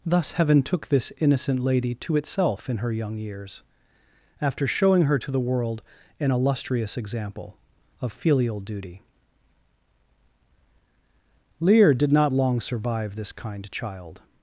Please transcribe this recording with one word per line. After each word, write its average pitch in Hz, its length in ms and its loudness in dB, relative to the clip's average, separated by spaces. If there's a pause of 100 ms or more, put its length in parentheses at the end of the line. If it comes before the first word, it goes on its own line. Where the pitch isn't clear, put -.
Thus 170 280 0
heaven 147 300 4
took - 240 -2
this - 320 0
innocent 139 440 2
lady 127 320 0
to - 200 -4
itself 151 540 -2
in 120 80 -2
her 117 140 -2
young 110 260 -4
years, 101 440 -10 (800)
after 143 240 -2
showing 190 380 2
her 143 160 2
to 131 140 -6
the 131 100 0
world 120 420 -4 (380)
an 139 100 0
illustrious 127 680 0
example 101 600 -8 (440)
of 120 120 -4
filial 123 480 0
duty. 98 420 -10 (2500)
Lear 190 320 8
did 139 200 2
not 147 180 4
long 127 300 2
survive 113 540 -4
this 107 180 -6
kind 101 380 -10
child. 92 500 -10 (220)